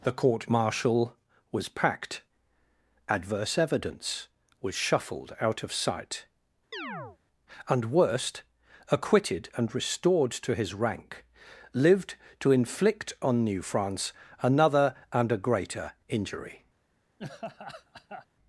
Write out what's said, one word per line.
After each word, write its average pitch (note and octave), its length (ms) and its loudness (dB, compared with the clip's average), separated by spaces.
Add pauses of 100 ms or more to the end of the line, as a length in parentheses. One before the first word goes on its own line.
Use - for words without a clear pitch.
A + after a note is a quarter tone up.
The B2+ 80 0
court A#2+ 380 0
martial A#2 640 2 (360)
was G#2+ 180 -4
packed; - 540 -2 (840)
adverse G2+ 480 -2
evidence - 760 -2 (300)
was F#2+ 140 -4
shuffled - 640 -4
out A2 220 0
of G#2 100 -8
sight; - 540 -6 (1400)
and A#2 240 0
Worst, C3 500 0 (460)
acquitted D3 680 2
and A#2 180 0
restored C#3+ 600 2
to - 240 -4
his G#2 180 -2
rank, G#2 500 -4 (480)
lived F3 440 4 (240)
to C3+ 100 4
inflict C3+ 720 2
on A#2+ 220 2
New G2 180 -2
France G2 540 -4 (260)
another C#3+ 540 4 (180)
and A#2+ 180 2
a A#2+ 60 2
greater F#2 560 -2 (160)
injury. - 560 -6 (1800)